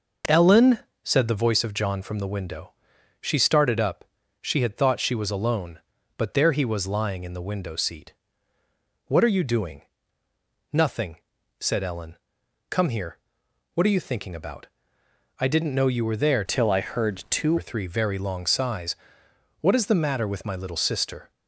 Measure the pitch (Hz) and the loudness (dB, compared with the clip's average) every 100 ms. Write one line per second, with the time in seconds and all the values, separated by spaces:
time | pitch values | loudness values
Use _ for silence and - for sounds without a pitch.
0 | _ _ - 160 175 208 254 240 _ _ | _ _ 2 6 8 8 8 4 _ _
1 | - 143 113 104 117 110 110 101 101 98 | 0 2 2 2 2 2 -2 -2 -2 -2
2 | 95 107 98 101 92 80 - _ _ _ | -4 -4 -4 -4 -6 -8 -12 _ _ _
3 | _ _ - 139 - 151 139 110 104 - | _ _ -4 0 2 4 4 2 0 -2
4 | - _ _ _ - - 120 - 135 117 | -18 _ _ _ -4 0 0 2 0 2
5 | - 117 101 98 113 113 87 82 _ _ | -2 -2 -2 0 0 -2 -4 -12 _ _
6 | _ - 110 - 160 143 123 107 95 104 | _ -4 -2 2 2 2 0 0 -2 -2
7 | 107 92 90 90 90 104 87 80 - 80 | -2 -4 -6 -6 -4 -6 -6 -6 -6 -6
8 | - _ _ _ _ _ _ _ _ _ | -16 _ _ _ _ _ _ _ _ _
9 | _ 139 233 190 135 117 85 71 _ _ | _ 2 4 2 2 0 -2 -8 _ _
10 | _ _ _ _ _ _ _ 151 156 - | _ _ _ _ _ _ _ 0 0 0
11 | 92 80 _ _ _ _ - 110 92 87 | -6 -8 _ _ _ _ -2 -2 -2 -6
12 | 82 80 _ _ _ _ _ - 170 113 | -10 -16 _ _ _ _ _ -2 0 -2
13 | 85 - _ _ _ _ _ - 196 196 | -6 -10 _ _ _ _ _ 0 2 0
14 | - 117 98 85 78 71 - _ _ _ | -2 -6 -6 -8 -8 -12 -16 _ _ _
15 | _ _ _ _ 131 156 160 131 135 120 | _ _ _ _ 0 0 0 0 0 2
16 | 113 110 147 127 95 - 110 95 - - | -2 0 2 0 0 0 2 2 0 -2
17 | 110 98 - - 151 165 - 113 92 101 | -2 -2 -6 -2 0 0 -2 -6 -4 -2
18 | 110 98 98 92 90 - 127 101 87 - | -2 -2 -4 -4 -2 -2 -2 -4 -8 -10
19 | - _ _ _ _ _ 165 247 208 190 | -16 _ _ _ _ _ 2 2 2 2
20 | 151 131 107 98 - 92 90 85 - 113 | 2 0 -2 -4 -4 -6 -6 -4 -4 -4
21 | - 82 - _ | -6 -8 -16 _